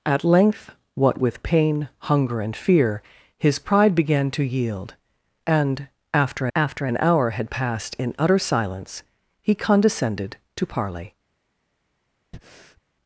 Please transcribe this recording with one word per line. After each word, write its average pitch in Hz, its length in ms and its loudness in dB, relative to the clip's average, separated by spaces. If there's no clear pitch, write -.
At 139 180 0
length, 185 480 2
what 131 240 2
with 123 240 -2
pain, 156 460 0
hunger, 127 420 0
and 110 140 -4
fear, 123 460 2
his 143 220 0
pride 202 360 2
began 143 360 0
to 147 120 -2
yield, 117 520 -4
and, 143 420 0
after 135 420 0
after 147 320 -2
an 120 120 -2
hour 151 340 2
had 113 180 -6
passed 120 460 -6
in 127 220 -4
utter 185 200 2
silence, 101 640 -4
he 214 120 2
condescended 156 840 0
to 180 100 -2
parley. 92 480 -8